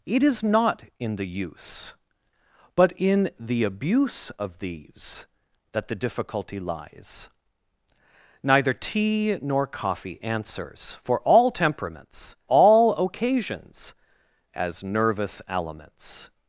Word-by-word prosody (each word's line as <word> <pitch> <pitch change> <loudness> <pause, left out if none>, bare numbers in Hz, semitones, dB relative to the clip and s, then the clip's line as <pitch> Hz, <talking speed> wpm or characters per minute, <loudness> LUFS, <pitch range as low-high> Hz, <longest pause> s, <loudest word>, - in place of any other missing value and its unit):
It 260 +6 +2
is 275 -7 +4
not 220 +1 +3 0.2
in 115 -3 -4
the 100 -1 -4
use 90 -3 -8 0.8
but 180 0 +6
in 195 0 +2
the 120 0 -1
abuse 165 - 0
of 95 -4 -7
these 85 -6 -9 0.5
that - - -4
the - - -3
difficulty 100 - -5
lies. 85 -5 -10 1.1
Neither 135 0 +5
tea 215 +5 0
nor 140 0 0
coffee 95 -5 -5
answers 110 -1 -5
for - - +1
all 250 +2 +7
temperaments 105 - -3
all 220 +2 +8
occasions 235 +4 -3 0.6
as 90 +1 -5
nervous 105 0 0
aliments. 80 -5 -7
120 Hz, 105 wpm, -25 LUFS, -, 1.1 s, all